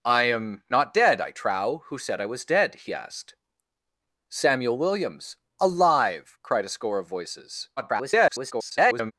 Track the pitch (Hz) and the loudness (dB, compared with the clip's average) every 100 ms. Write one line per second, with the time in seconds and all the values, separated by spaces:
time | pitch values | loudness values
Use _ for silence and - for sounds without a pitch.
0 | - 120 120 117 110 98 _ 123 143 208 | 4 4 4 0 -4 -12 _ 0 2 4
1 | 233 107 71 - 107 95 104 156 - 139 | 4 4 -2 -4 -4 -2 -2 -4 -10 -10
2 | - 110 101 123 - 180 170 - - 76 | -6 -4 -4 -8 0 2 2 -4 -10 -10
3 | - - - _ _ _ _ _ _ _ | -10 -16 -18 _ _ _ _ _ _ _
4 | _ _ _ - 151 131 123 123 175 202 | _ _ _ -2 0 2 0 0 -2 -2
5 | 143 76 - - _ _ 190 175 175 147 | -6 -8 -18 -20 _ _ -2 4 4 4
6 | 110 82 - _ - 120 98 - 113 101 | 2 -2 -14 _ -2 -2 -2 -6 -4 -4
7 | 87 92 85 - - - - - - 107 | -4 -8 -8 -14 -16 -16 -12 -12 -4 -4
8 | 131 220 185 - 131 117 - - 214 233 | 0 4 4 2 -6 -6 -6 2 2 2
9 | 110 | -4